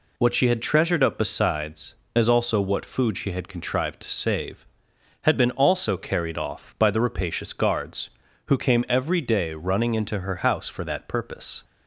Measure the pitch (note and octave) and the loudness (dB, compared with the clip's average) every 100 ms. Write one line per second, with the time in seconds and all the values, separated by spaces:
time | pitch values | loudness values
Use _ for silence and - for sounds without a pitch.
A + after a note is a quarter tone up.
0 | _ _ A#2+ - B2 A#2+ - D3+ E3 E3+ | _ _ 0 4 2 2 2 2 2 2
1 | B2+ - G#2+ - G2 D2+ D2+ E2 - - | 2 2 0 2 0 0 -6 -8 -12 -12
2 | _ A#2+ A2+ A#2+ - G#2 F#2+ G2 - - | _ 2 4 4 4 0 2 -2 -2 0
3 | A#2+ G#2 G2+ F2+ F2 F2 - F#2 D#2 - | 0 0 -4 -6 -6 -10 -2 -2 -2 -6
4 | - - A2+ F#2+ D2 D#2 _ _ _ _ | -4 0 0 -2 -4 -12 _ _ _ _
5 | _ _ - B2+ B2 B2+ C#3+ F#3 - F#2 | _ _ 0 2 2 4 2 4 0 -2
6 | - F#2 E2+ D#2+ D2 D2 - _ G#2+ G#2+ | -2 -2 -2 -4 -6 -6 -14 _ 2 4
7 | A#2 - F2 - - - G#2+ E2 D2 - | 0 0 -2 -4 -8 -2 0 0 -4 -8
8 | - _ _ _ - C3+ - A#2+ - B2+ | -10 _ _ _ -2 0 4 2 2 -2
9 | C#3 F3+ A#2+ G#2+ E2 D#2+ F2 G2 A#2+ A2+ | 0 -4 0 0 0 -4 -2 0 0 0
10 | G#2 G2+ F#2 F2+ C3 F2 - - D#2+ D2 | -2 -4 -4 -2 0 -2 -6 -6 -6 -6
11 | - A#2+ - - - - _ _ | -4 -6 -6 -8 -8 -8 _ _